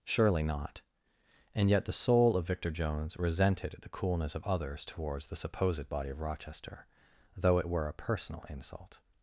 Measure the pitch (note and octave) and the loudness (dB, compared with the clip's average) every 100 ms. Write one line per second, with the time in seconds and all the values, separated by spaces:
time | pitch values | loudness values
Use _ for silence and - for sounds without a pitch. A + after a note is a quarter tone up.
0 | - - G#2+ E2+ D#2 D2 D2 - _ _ | -2 4 4 4 2 -2 -4 -10 _ _
1 | _ _ _ _ _ A2 G2+ G2+ - - | _ _ _ _ _ 2 4 4 2 -2
2 | - A#2+ A#2+ F#2 E2+ F2+ E2+ D#2+ D#2 D2+ | 4 6 6 4 0 -2 -2 -2 -2 0
3 | D#2 - F2 E2+ G2 F#2 - - - - | -4 -2 -2 4 4 4 -4 -8 -14 -4
4 | F#2+ F2 D2+ E2 G2+ F#2 C#2+ C#2+ - - | -2 0 -2 -4 -2 -2 -2 -8 -10 -8
5 | D#2 C#2 - E2 - - F#2+ D#2+ C#2 C#2+ | -6 -6 -6 -6 -6 0 0 0 -4 -6
6 | C#2 C#2 D#2 D2+ - D#2 - - - _ | -6 -6 -6 -6 -10 -12 -14 -16 -20 _
7 | _ _ _ - F#2 F2+ E2+ E2+ D2+ - | _ _ _ 0 4 4 2 -2 -2 -6
8 | - - - - - C#2 - - - - | -4 -4 -4 -10 -10 -10 -10 -12 -14 -20
9 | _ _ | _ _